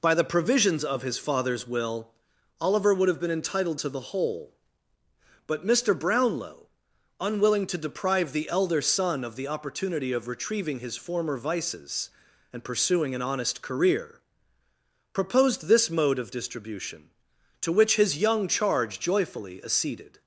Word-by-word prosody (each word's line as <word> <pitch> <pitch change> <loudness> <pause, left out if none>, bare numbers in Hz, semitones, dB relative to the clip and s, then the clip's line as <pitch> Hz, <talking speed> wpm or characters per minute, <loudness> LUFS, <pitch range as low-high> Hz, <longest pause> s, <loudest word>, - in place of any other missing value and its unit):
By 165 -1 +5
the 170 - +4
provisions 175 - +3
of 135 -3 -3
his 125 -2 -2
father's 130 -4 -2
will, 115 -1 -3 0.5
Oliver 205 +1 +3
would 190 -1 +3
have 180 -2 +1
been 170 -1 -1
entitled 170 -1 -2
to 145 - -2
the 135 +6 -9
whole; 455 - -3 0.9
but 155 +4 -4
Mister 235 -2 +4
Brownlow, 240 +9 -1 0.5
unwilling 210 -1 +2
to 175 -4 -4
deprive 185 0 0
the 155 0 -2
elder 175 -4 +1
son 170 -10 +2
of 115 -1 -10
the 135 +2 -6
opportunity 150 -2 -4
of 120 0 -4
retrieving 150 - -4
his 120 -2 -6
former 170 -3 -3
vices 155 - -4 0.4
and 120 - -10
pursuing 135 - +1
an 125 - -4
honest 125 -1 -2
career, 430 +7 0 0.9
proposed 245 +6 +2
this 230 0 +6
mode 150 -5 +2
of 125 - -6
distribution, 110 -10 -8 0.5
to 165 - -1
which 220 +4 +6
his 210 -7 +4
young 215 +3 +2
charge 120 - +1
joyfully 130 - -2
acceded. - - -1
165 Hz, 145 wpm, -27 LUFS, 130-200 Hz, 0.9 s, this